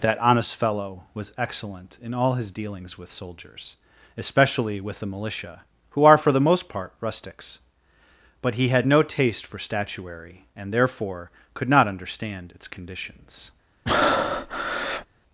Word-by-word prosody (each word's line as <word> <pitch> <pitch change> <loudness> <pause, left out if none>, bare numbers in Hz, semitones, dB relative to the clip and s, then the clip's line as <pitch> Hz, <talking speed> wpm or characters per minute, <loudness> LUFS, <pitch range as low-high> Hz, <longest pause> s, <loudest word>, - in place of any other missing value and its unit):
That 110 0 +2
honest 120 0 +4
fellow 100 -5 -3
was 105 -2 -8
excellent 100 -6 -6
in 120 +1 -8
all 130 +1 +2
his 120 -4 -4
dealings 95 -3 -10
with 90 0 -15
soldiers, 90 -2 -12 0.4
especially 130 -7 +2
with 100 0 -9
the - - -7
militia, 100 +2 -7 0.3
who 145 +1 +3
are 155 0 +12
for 150 0 +3
the 135 -1 +3
most 175 +5 +3
part 95 -3 -8
rustics; - - -8 0.8
but 125 -3 -1
he 130 +1 +2
had 125 0 +3
no 145 +3 +7
taste 135 -8 0
for - - -13
statuary, 90 -3 -7
and 100 0 -10
therefore 110 -8 -1 0.2
could 130 - -5
not 140 -2 +8
understand 95 -1 -8
its 90 - -11
conditions. 90 -2 -10
105 Hz, 140 wpm, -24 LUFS, 95-125 Hz, 0.8 s, are